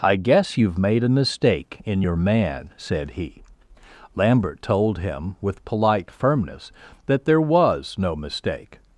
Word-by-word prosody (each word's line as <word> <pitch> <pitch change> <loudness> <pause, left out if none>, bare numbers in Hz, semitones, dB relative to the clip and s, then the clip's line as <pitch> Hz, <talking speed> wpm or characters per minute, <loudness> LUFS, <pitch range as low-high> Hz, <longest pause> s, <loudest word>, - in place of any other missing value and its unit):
"I 95 - +5
guess 175 - +3
you've 105 -7 +1
made 105 +5 +2
a 125 - +2
mistake 130 -1 +1
in 100 -3 -1
your 90 -3 0
man," 100 +3 0
said 70 0 -5
he. - - -10 0.7
Lambert 115 -4 +1
told 105 -2 0
him 90 0 -7
with 100 -1 -5
polite 110 -4 0
firmness 130 - -2 0.4
that 135 0 +1
there 155 0 +5
was 165 +2 +2
no 90 -4 -1
mistake. 75 -1 -7
105 Hz, 145 wpm, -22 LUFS, 95-125 Hz, 0.7 s, I